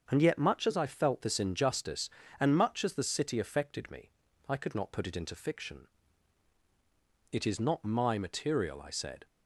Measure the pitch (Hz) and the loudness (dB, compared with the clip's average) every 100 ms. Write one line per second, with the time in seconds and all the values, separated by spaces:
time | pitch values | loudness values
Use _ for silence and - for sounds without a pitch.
0 | - 139 165 - 156 - 226 202 143 - | 2 6 6 6 2 4 0 0 -2 2
1 | 147 127 110 - 98 90 135 - - 69 | 2 2 -2 0 0 2 0 0 -6 -6
2 | - - - - 139 147 226 - 196 - | -8 -12 -20 0 4 6 4 2 -4 -2
3 | 127 - 143 117 101 147 143 - - 64 | -2 -2 0 -2 0 -2 -4 -8 -10 -16
4 | - _ _ _ - 135 - 107 95 - | -16 _ _ _ -8 -4 -4 -4 -4 -4
5 | 92 87 82 85 160 - - - - _ | -4 -6 -8 -8 -8 -8 -12 -14 -20 _
6 | _ _ _ _ _ _ _ _ _ _ | _ _ _ _ _ _ _ _ _ _
7 | _ _ _ 117 110 101 120 - 104 117 | _ _ _ -2 0 0 0 0 0 0
8 | 123 107 92 - 147 151 85 69 71 - | 0 0 -4 -4 -2 0 -2 -6 -10 -8
9 | 71 65 - _ | -8 -12 -20 _